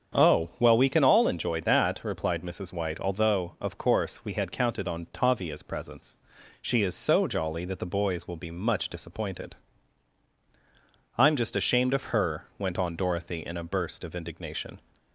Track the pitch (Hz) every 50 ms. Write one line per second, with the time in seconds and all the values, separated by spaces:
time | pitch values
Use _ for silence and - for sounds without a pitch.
0 | _ _ - - 147 175 147 87 82 - - - 117 117 117 113 135 135 - 160
1 | 143 135 170 226 240 190 92 85 - 87 82 82 80 110 123 139 104 90 95 -
2 | - 110 95 - - 95 87 85 87 90 85 - 98 - 90 85 82 80 80 -
3 | - 98 95 101 110 110 104 95 87 85 - _ - 98 - _ - 127 120 98
4 | 85 80 - - _ 104 92 107 98 90 - - 127 120 113 - 92 87 85 85
5 | 85 _ - - 131 127 127 104 95 78 73 76 - - 85 78 73 76 71 71
6 | - - - _ _ _ - - - - - _ - - - 117 101 92 90 -
7 | - - 160 196 196 131 - 92 80 78 80 85 90 90 95 - 104 87 101 98
8 | 101 98 90 85 - - 87 80 87 82 85 90 101 117 110 - - - - -
9 | - - - - 107 98 92 - - - - _ _ _ _ _ _ _ _ _
10 | _ _ _ _ _ _ _ _ _ _ _ _ _ _ _ _ _ _ _ _
11 | _ _ _ - 127 151 156 135 117 - - 101 - - - 123 127 127 135 131
12 | - - - 113 92 85 76 76 - _ _ _ 101 92 90 - 92 85 82 82
13 | 95 90 87 85 - - 87 82 - - 85 85 85 82 - 95 87 80 - -
14 | - 80 - 87 82 82 80 - 85 80 78 - - - - - _ _ _ _
15 | _ _